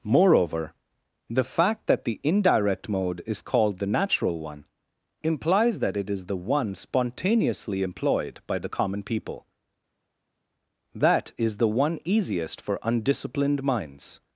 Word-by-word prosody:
Moreover, 105 - +4 0.6
the 130 +3 +2
fact 175 - 0
that - - +2
the 115 - -2
indirect 145 - +2
mode 90 -3 -2
is 110 -2 -3
called 110 -6 +1
the 100 - -3
natural 105 - +1
one, 75 -2 -10 0.6
implies 180 - +2
that - - -1
it 100 -1 -3
is 100 -2 -4
the 95 +1 -3
one 105 +4 -1
spontaneously 125 - 0
employed 95 -1 -1
by - - -1
the - - -6
common 100 +1 -2
people: 110 +2 -6 1.5
that - - +2
is 110 -2 -1
the 115 - +4
one 145 +9 +1
easiest 175 - -1
for - - -3
undisciplined 140 +4 0
minds. 95 - -3
115 Hz, 135 wpm, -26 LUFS, 95-150 Hz, 1.5 s, Moreover